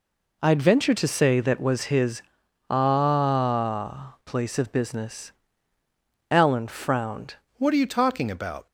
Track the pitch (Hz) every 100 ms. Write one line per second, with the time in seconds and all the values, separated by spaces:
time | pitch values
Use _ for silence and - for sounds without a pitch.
0 | _ _ _ _ 156 156 143 247 285 233
1 | 147 - 143 123 123 123 131 127 - 139
2 | 123 123 _ _ _ _ _ 131 135 139
3 | 147 147 139 135 127 120 113 107 104 139
4 | 135 _ - 127 117 - 120 127 117 117
5 | 110 - - _ _ _ _ _ _ _
6 | _ _ _ 165 156 123 113 - - 127
7 | 113 107 127 - _ _ 277 302 269 -
8 | 254 254 120 90 95 69 -